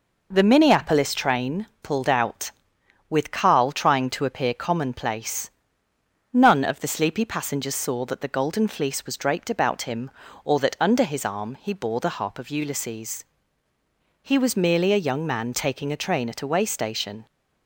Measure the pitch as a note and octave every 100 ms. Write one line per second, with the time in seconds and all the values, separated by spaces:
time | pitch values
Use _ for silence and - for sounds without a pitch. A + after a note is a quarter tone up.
0 | _ _ _ F#3+ G3+ C4+ D#4 - - D3+
1 | C#3 - C#3+ B2 B2+ E3+ A3 _ - C#3
2 | C3 B2+ A#2 - - _ _ _ _ _
3 | _ D#3 - - G3 D3 B2+ - D#3+ C3+
4 | B2+ - C3+ - B2 A#2+ - E3+ C3+ A#2+
5 | B2+ A2 - - - _ _ _ _ _
6 | _ _ _ B3 B3+ D3+ - - D3 -
7 | D#3 F#3 A3+ E3+ - C#3+ C3+ - - B2
8 | B2+ C3 C3+ C3+ C#3 G#3+ G#3+ - C#3 -
9 | - - C#3 D#3+ - - B2+ - - A#2
10 | B2+ - - - - D3 C3+ - E3+ B3
11 | G3 C#3+ G#2+ G2+ G#2+ C3+ - F#3+ A2+ A#2
12 | F3 - G#2 - B2 D3 D3 C3+ B2 A2+
13 | A2 - - _ _ _ _ _ _ _
14 | _ _ - C4+ B3 G3+ F3 E3+ F#3 G#3
15 | D3+ C3+ D#3+ A#2+ A#2 B2 D3 B2+ C#3+ D3
16 | - E3 A#2 A2 C#3 E3+ A3 - A2 A2
17 | G2+ G#2 - _ _ _